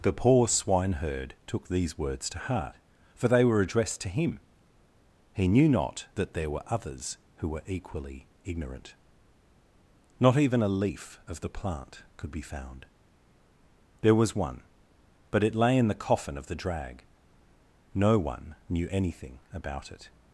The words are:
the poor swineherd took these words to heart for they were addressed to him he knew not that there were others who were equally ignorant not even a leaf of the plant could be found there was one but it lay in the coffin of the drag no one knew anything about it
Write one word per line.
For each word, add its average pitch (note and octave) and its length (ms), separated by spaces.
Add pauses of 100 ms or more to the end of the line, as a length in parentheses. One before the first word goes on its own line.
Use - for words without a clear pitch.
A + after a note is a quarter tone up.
the G2 120
poor B2 340
swineherd E2 880 (100)
took - 220
these F2+ 300
words C2+ 340
to F2+ 80
heart F#2 380 (360)
for - 140
they B2 180
were A2+ 160
addressed G#2 400
to - 80
him C#3 300 (920)
he F#2+ 160
knew C3 220
not F#2 460
that - 180
there D#2 160
were D2 160
others C#2 540 (160)
who - 120
were D#2 200
equally C#2+ 600 (160)
ignorant D2 520 (1200)
not B2+ 200
even B2 240
a G#2 40
leaf G2 600
of - 140
the D#2+ 100
plant - 500 (140)
could D#2 160
be D2+ 100
found C2 440 (1120)
there A2 160
was A2 180
one C#2 300 (680)
but G#2 120
it G#2+ 100
lay A#2 220
in A#2 140
the - 120
coffin D#2+ 360
of C#2 80
the E2+ 100
drag D2+ 480 (920)
no G#2 240
one D#2 380 (140)
knew E2+ 200
anything E2 520 (100)
about C#2+ 400
it - 200 (220)